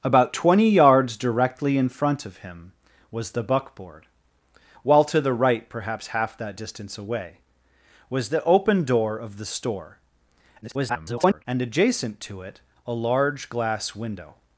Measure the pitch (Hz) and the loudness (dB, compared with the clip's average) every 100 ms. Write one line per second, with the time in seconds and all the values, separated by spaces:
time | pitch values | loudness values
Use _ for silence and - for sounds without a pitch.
0 | 135 127 123 - 170 190 220 196 143 135 | 4 4 4 2 4 6 6 8 8 8
1 | 127 113 123 113 127 - 143 139 127 - | 4 -4 -2 0 0 0 -2 0 0 0
2 | 147 139 101 90 92 87 90 _ _ _ | -2 -2 -8 -16 -16 -16 -20 _ _ _
3 | _ 113 113 120 107 131 - - 92 78 | _ -10 -6 -6 0 0 0 -18 -18 -20
4 | _ _ _ _ _ _ _ - 123 147 | _ _ _ _ _ _ _ -8 4 6
5 | 151 160 139 120 131 113 - 117 107 110 | 6 2 0 2 2 2 -4 -10 -8 -10
6 | - 113 110 - 107 95 110 - 101 - | -6 -4 -4 -6 -12 -10 -12 -12 -14 -12
7 | 101 113 87 - _ _ _ _ _ _ | -8 -8 -8 -18 _ _ _ _ _ _
8 | _ 131 110 151 160 185 190 202 131 120 | _ -6 -2 -2 4 4 4 0 2 2
9 | 110 110 113 101 107 - 127 98 80 - | 0 -4 -12 -12 -12 -8 -6 -6 -10 -20
10 | _ _ _ _ _ _ 107 139 135 101 | _ _ _ _ _ _ -10 -6 -4 -4
11 | 82 120 180 - - 127 123 113 226 240 | -6 0 0 0 -4 -4 -2 0 0 0
12 | 120 104 - 98 95 - _ _ - 120 | -8 -10 -14 -14 -14 -18 _ _ -8 -4
13 | 117 131 143 139 - 120 113 107 - 101 | 0 0 0 -4 -10 -6 -4 -4 -8 -10
14 | 113 95 76 - _ | -10 -10 -14 -20 _